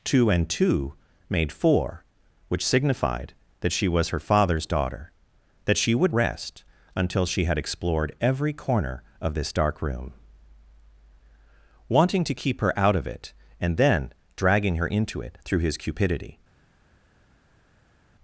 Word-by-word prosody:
Two 120 -5 +4
and 85 -3 +2
two 70 -4 +1 0.3
made 80 -2 0
four - - +1 0.4
which - - -2
signified 125 - +1 0.3
that - - 0
she - - +2
was 85 -2 +1
her - - -2
father's 100 -6 +3
daughter, - - -3 0.5
that - - +3
she 115 - +3
would 165 +7 +3
rest 120 +1 -1 0.3
until 95 +1 0
she 90 0 0
had 85 -1 0
explored 80 0 -2
every 135 +5 +1
corner 105 - -2 0.2
of 80 - -3
this 75 -2 -3
dark 75 0 0
room. 65 -3 -6 1.8
Wanting 180 +3 +4
to 140 - -2
keep 125 +1 -3
her 100 -2 +1
out 100 +1 +5
of 95 - -2
it, - - -11 0.3
and 85 -1 -2
then 65 -3 +3 0.2
dragging 100 -1 +3
her 85 +1 0
into 105 +1 -2
it - - -14
through 90 - -1
his 80 -2 -1
cupidity. - - -3
90 Hz, 140 wpm, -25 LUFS, 80-115 Hz, 1.8 s, out